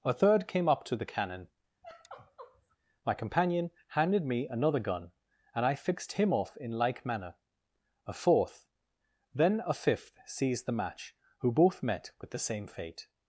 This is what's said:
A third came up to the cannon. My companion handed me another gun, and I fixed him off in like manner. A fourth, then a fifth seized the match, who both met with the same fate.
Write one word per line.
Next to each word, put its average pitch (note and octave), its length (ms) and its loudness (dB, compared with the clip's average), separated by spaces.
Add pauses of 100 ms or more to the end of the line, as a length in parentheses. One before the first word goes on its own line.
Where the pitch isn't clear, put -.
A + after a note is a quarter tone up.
A C3 100 2
third G3+ 340 6
came F3+ 200 0
up C#3+ 180 4
to - 100 -2
the A2 100 -4
cannon. F#2 420 -4 (1600)
My A2 80 0
companion F3 560 0 (200)
handed F3 360 0
me B2+ 220 0
another C3+ 320 0
gun, F#2 320 -4 (440)
and A#2+ 100 0
I C#3 100 2
fixed - 380 -4
him G3 200 2
off G2+ 240 -2
in A#2+ 140 -8
like A#2+ 340 -2
manner. G#2 300 -6 (720)
A G2+ 60 -8
fourth, - 540 2 (680)
then F#3 340 2
a D#3+ 80 -2
fifth - 380 -2 (120)
seized B2+ 400 -2
the B2 80 -2
match, G2 420 -6 (260)
who B2 100 2
both E3+ 320 4
met A2 380 -4
with - 100 -14
the - 80 -6
same G#2 280 -6
fate. - 420 -12 (200)